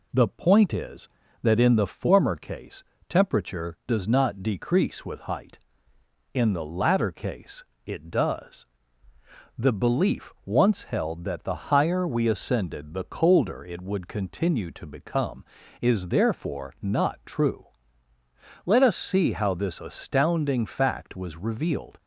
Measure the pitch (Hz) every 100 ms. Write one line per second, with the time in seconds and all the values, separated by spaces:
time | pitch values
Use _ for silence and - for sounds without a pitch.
0 | _ 123 110 _ - 208 208 95 65 67
1 | - _ _ _ 117 110 123 113 101 -
2 | 120 190 123 85 - 73 62 - _ _
3 | _ 175 196 110 - 90 85 - - 110
4 | 92 127 127 92 101 98 - 180 147 -
5 | 92 76 - 82 60 - _ _ _ _
6 | _ _ _ 127 113 90 78 85 120 185
7 | 107 - 98 69 - - - _ - 90
8 | 80 110 151 82 - - - _ _ _
9 | - - _ - - - 127 104 120 123
10 | 196 123 - _ - 113 202 202 - 107
11 | 80 85 87 85 - 78 - 139 160 180
12 | 175 120 117 107 - 120 90 78 76 85
13 | - - 165 180 95 65 87 87 92 101
14 | 92 110 95 - 175 143 87 - 78 71
15 | - 135 101 - - - - - 120 110
16 | 90 135 240 - 82 71 67 _ 98 120
17 | 180 - - - 147 - - _ _ _
18 | _ _ _ _ - - - 233 262 -
19 | - 190 156 85 101 90 95 - 80 -
20 | - 135 156 170 143 127 110 - 135 65
21 | - 92 92 80 107 113 170 110 60 -